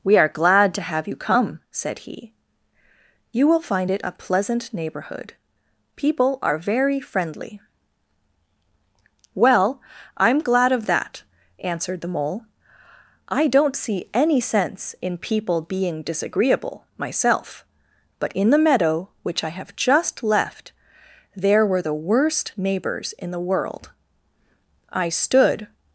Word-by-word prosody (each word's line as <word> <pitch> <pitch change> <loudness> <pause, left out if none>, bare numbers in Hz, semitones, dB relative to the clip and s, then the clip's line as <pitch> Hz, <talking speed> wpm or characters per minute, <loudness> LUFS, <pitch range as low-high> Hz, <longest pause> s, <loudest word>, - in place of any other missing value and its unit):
"We 205 +2 +6
are - - +7
glad 185 +5 +5
to - - -3
have 155 -2 -4
you - - -5
come," - - 0
said - - -5
he. 230 -1 -15 1.0
"You 255 +5 +3
will 330 +1 +4
find 190 - -2
it 195 +2 -1
a - - -4
pleasant 230 +6 -2
neighborhood. 160 -6 -8 0.6
People 275 -3 +1
are 150 - +1
very 265 - 0
friendly." 195 - -6 1.7
"Well, 250 0 +4 0.3
I'm 250 +5 +4
glad 250 -2 +3
of 235 -4 0
that," 175 - -1 0.3
answered 175 0 -4
the 175 +1 -6
Mole. 180 +11 -4 0.8
"I 310 - +2
don't 280 +1 +3
see 205 -6 -4
any 285 +3 +3
sense 210 -5 -2
in 180 -1 -5
people 210 -5 -2
being 175 -2 -4
disagreeable, 215 - -1
myself, - - -1 0.5
but - - -4
in 200 +3 +2
the 305 +3 +5
meadow 180 - +2
which 165 - -2
I - - -3
have 185 +4 -12
just 290 +2 +2
left 215 -2 -1 0.6
there 205 +3 +4
were 185 -2 0
the 155 -2 -3
worst 240 - +1
neighbors 195 0 -3
in 180 -2 -8
the 175 - -5
world. 185 +2 -4 1.0
I 175 - -1
stood 215 +4 +3
200 Hz, 130 wpm, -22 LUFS, 180-255 Hz, 1.7 s, are